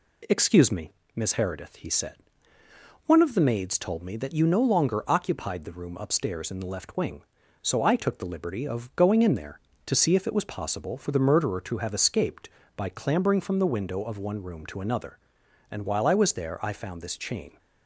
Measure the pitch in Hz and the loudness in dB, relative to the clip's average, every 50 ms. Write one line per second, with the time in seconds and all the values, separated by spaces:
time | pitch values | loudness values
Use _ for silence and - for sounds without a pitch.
0 | _ _ _ _ - - 202 - - - - 185 127 - 104 87 78 - _ _ | _ _ _ _ -2 -2 0 2 2 8 8 8 8 8 4 -4 -4 -10 _ _
1 | _ _ _ 120 110 107 - - 110 92 80 73 85 - - - - - - - | _ _ _ -4 -2 -2 0 0 0 0 -2 -8 -12 -16 -16 -16 -8 -4 -4 -4
2 | - - - _ _ _ _ _ _ _ _ _ _ _ - - - - - _ | -4 -6 -12 _ _ _ _ _ _ _ _ _ _ _ -20 -20 -20 -20 -20 _
3 | _ - 320 320 339 285 226 208 156 127 117 101 92 92 - - - - 85 82 | _ 6 6 6 6 4 4 2 4 4 2 0 -2 -4 -4 -4 -4 -4 -6 -6
4 | 87 92 101 113 127 135 - 156 160 165 175 214 262 247 208 180 151 127 110 107 | -6 -8 -6 -6 -6 -4 0 2 2 4 4 2 2 4 4 2 2 2 0 -2
5 | - - 147 180 - - 156 - - 101 92 90 78 - 87 90 87 87 87 90 | 0 0 0 0 0 -2 -4 -4 -4 -6 -6 -6 -8 -10 -10 -10 -10 -10 -8 -8
6 | 107 - - - - 113 90 80 80 - 95 92 95 90 95 92 - - - - | -6 -4 -4 -2 -2 -4 -4 -4 -6 -6 -6 -6 -6 -6 -6 -8 -10 -8 -6 -4
7 | 180 110 73 71 - _ _ _ _ _ _ _ - - - 117 123 175 247 247 | -4 -4 -6 -12 -18 _ _ _ _ _ _ _ -4 0 0 2 4 4 2 2
8 | - 131 - - 104 87 87 82 - 87 87 107 139 139 120 120 120 123 _ - | 0 -2 -2 -2 -8 -6 -6 -6 -6 -6 -6 -6 -6 -4 -6 -6 -8 -10 _ 4
9 | 180 185 220 226 233 220 139 90 76 73 - - _ _ _ _ _ - 131 - | 4 6 6 6 4 4 2 0 -2 -10 -16 -18 _ _ _ _ _ -2 0 2
10 | - 160 180 190 - - - 104 - - - - 82 - - 82 80 85 110 131 | 4 4 2 2 2 0 -2 -2 -4 -4 -8 -8 -6 -6 -6 -8 -6 -8 -8 -6
11 | - - 139 139 135 135 147 165 160 117 92 92 - - 120 107 113 110 104 107 | -6 -2 0 2 4 6 4 4 4 2 -2 -4 -4 -4 -4 -4 -4 -4 -2 0
12 | - - - 220 160 80 - - - - _ - _ _ _ - 101 95 - - | 0 2 2 2 0 0 -4 -10 -20 -20 _ -20 _ _ _ -6 -6 -6 -6 -4
13 | - 139 147 175 185 202 196 196 - - 196 190 190 175 123 104 98 87 92 95 | -2 0 0 2 2 2 2 2 0 0 0 0 2 2 0 0 -2 -2 -4 -4
14 | 107 117 107 101 98 104 104 107 92 90 85 80 80 - - 98 95 107 120 110 | -4 -4 -6 -6 -6 -6 -6 -6 -8 -8 -10 -10 -12 -10 -8 -6 -2 -2 -2 -2
15 | - - - _ _ _ _ _ _ _ _ _ _ _ - 107 101 101 101 104 | -4 -8 -16 _ _ _ _ _ _ _ _ _ _ _ -10 -6 -4 -2 0 2
16 | 110 143 185 208 208 175 - 98 85 80 87 - - 104 101 - - 98 90 85 | 2 2 4 4 2 0 0 -4 -6 -6 -6 -6 -6 -6 -6 -6 -8 -10 -8 -10
17 | - - - - - - 127 98 71 69 - _ _ _ _ _ _ | -10 -10 -10 -10 -8 -8 -8 -8 -8 -14 -20 _ _ _ _ _ _